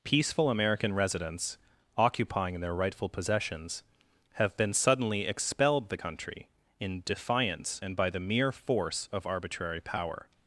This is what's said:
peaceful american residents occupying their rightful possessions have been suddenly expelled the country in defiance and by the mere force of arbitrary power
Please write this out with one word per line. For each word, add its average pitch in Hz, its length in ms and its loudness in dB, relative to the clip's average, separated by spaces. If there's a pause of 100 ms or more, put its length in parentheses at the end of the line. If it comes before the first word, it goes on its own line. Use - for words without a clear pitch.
peaceful 151 460 2
american 107 440 2
residents 90 640 -2 (400)
occupying 101 600 2
their 87 140 -2
rightful 92 360 0
possessions 87 760 -2 (500)
have 101 240 2
been 107 160 2
suddenly 110 540 2
expelled 139 640 2
the 92 80 -4
country - 540 -10 (300)
in 92 260 -4
defiance 104 760 -2
and 95 140 -6
by 92 140 2
the 92 100 -4
mere 117 320 0
force 92 600 -2
of 98 140 -4
arbitrary 87 540 -4
power - 480 -6 (180)